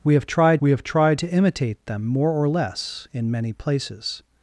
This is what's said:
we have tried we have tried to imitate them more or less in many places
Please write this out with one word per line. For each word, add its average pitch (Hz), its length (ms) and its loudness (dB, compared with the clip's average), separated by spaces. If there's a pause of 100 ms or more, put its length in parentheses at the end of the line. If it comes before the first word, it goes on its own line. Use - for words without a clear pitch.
we 147 120 4
have 139 100 2
tried 160 340 4
we 143 120 4
have 131 100 0
tried 156 360 2
to 170 100 -6
imitate 170 560 0
them 107 180 -6
more 135 280 0
or 147 180 0
less - 640 -4
in 117 180 -4
many 113 220 -4
places - 720 -6 (200)